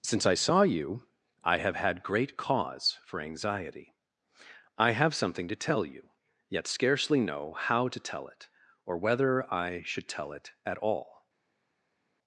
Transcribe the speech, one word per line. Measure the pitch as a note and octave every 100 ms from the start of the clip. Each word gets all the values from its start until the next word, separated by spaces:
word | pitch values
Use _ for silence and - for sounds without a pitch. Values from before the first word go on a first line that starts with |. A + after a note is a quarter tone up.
Since | - G#2
I | G2
saw | F2+ - F3
you | G3+ E2+ C#2+ A#2 _ _ _ _
I | E2+ F2
have | G2 E2+
had | G2 F2
great | - G#2 C#3 -
cause | - B2+ C#2 C2 - -
for | - F2
anxiety. | D2+ D#2+ G#2+ G2+ D#2+ - D2 _ _ _ _ _ - - _ -
I | A#2
have | A2+ D#3 -
something | G2 E2 F2+
to | G#2+
tell | - C#3 D#2
you, | C2+ - _ _ _ _
yet | E2+ -
scarcely | - B2 C#3+ - D3
know | G2 D2 D2+
how | E2 - A#2 B2+
to | -
tell | - D2 C2+
it, | - - _ _ _
or | - E2+
whether | G#2 B2 C3+ C3 B2+
I | F#2 F2 F2
should | D#2+ - -
tell | - D2
it | C#2+ - _ -
at | F#2
all. | G#2+ G2+ - - _ _ _ _ _ _ _ _ _ _